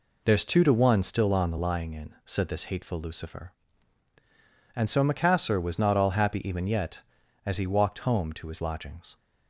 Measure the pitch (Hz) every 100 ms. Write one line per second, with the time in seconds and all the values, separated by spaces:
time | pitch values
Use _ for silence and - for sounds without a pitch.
0 | _ _ - 107 - 175 160 113 127 107
1 | 92 - 104 98 87 82 87 87 82 78
2 | 76 - - - 87 80 - 92 - 85
3 | 82 - - - 87 _ _ _ _ _
4 | _ _ _ _ _ _ _ - 110 143
5 | 143 147 175 180 - 101 87 85 107 101
6 | 98 98 104 101 98 87 92 110 85 -
7 | _ _ _ _ 101 98 92 101 101 -
8 | - 113 80 - 80 80 82 80 76 82
9 | - - _ _